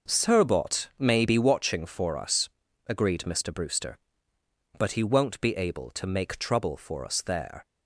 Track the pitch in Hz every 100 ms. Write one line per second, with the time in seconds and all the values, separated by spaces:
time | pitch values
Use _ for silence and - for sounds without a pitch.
0 | - - - 226 151 92 - - - _
1 | 131 113 113 117 123 135 - 90 80 -
2 | 87 71 - - - _ _ _ - 113
3 | 104 87 - 85 - 87 78 - - -
4 | _ _ _ _ _ _ _ _ 104 -
5 | 107 135 135 - 117 95 90 80 62 -
6 | 95 95 92 - - 117 90 71 - 71
7 | - - - 87 50 - _ _